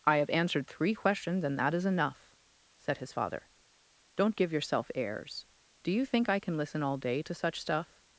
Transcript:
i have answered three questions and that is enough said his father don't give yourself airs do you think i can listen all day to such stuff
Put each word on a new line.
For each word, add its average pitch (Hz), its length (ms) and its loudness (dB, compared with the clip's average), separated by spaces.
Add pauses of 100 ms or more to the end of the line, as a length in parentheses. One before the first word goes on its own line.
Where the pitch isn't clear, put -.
i 151 120 6
have 147 120 2
answered 165 380 2
three 202 280 0
questions 190 480 0
and 139 160 0
that 139 140 2
is 175 120 0
enough 170 500 0 (400)
said - 220 -4
his - 160 -12
father - 380 -4 (640)
don't 208 220 2
give 170 160 0
yourself 139 420 -2
airs - 500 -6 (380)
do 175 80 -2
you 247 140 0
think 233 240 0
i 196 100 2
can 165 180 -4
listen 151 240 -2
all 139 140 0
day 131 260 -2
to 175 120 -8
such - 260 -4
stuff - 420 -4 (160)